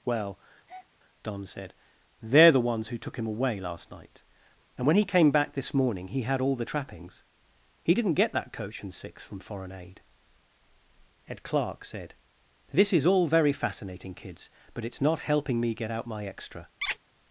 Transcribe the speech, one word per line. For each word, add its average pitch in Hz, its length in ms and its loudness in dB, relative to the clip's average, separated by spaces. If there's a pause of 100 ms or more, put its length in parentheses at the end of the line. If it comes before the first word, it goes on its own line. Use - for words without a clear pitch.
"Well," 107 360 -2 (840)
Don 101 220 -6
said, 98 280 -12 (480)
"they're 147 300 8
the 131 80 6
ones 117 280 -2
who 120 100 -6
took - 200 -8
him 113 80 -4
away 110 320 -2
last 87 320 -8
night. - 320 -16 (540)
And 123 100 0
when 156 100 6
he 208 80 6
came 165 280 6
back 147 220 0
this - 200 -4
morning 107 360 0
he 123 120 -2
had 131 180 0
all 135 160 2
the 117 100 -4
trappings. 113 600 -8 (640)
He 180 100 4
didn't 196 240 2
get 220 140 2
that - 180 -4
coach 107 320 -8
and 95 100 -8
six - 300 -12
from 98 160 -12
foreign 95 320 -10
aid." 92 300 -14 (1300)
Ed 120 140 -10
Clark 117 420 -2
said, 92 300 -10 (580)
"This 196 200 4
is 147 140 4
all 185 200 4
very 147 260 4
fascinating, 95 600 -6
kids, - 360 -14 (240)
but 110 100 -6
it's - 180 -6
not 151 200 2
helping 143 400 0
me 117 120 0
get 110 180 -4
out 113 140 -4
my 107 220 -6
extra. - 420 -12 (640)